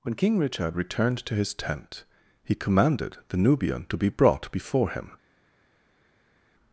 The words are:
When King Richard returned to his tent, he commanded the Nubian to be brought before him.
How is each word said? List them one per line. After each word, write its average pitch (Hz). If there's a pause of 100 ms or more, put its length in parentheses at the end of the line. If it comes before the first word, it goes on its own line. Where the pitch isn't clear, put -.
When 113
King 208
Richard 90
returned 113
to -
his 104
tent, - (380)
he -
commanded 104 (100)
the 92
Nubian 92
to -
be 98
brought 95
before 117
him. - (1600)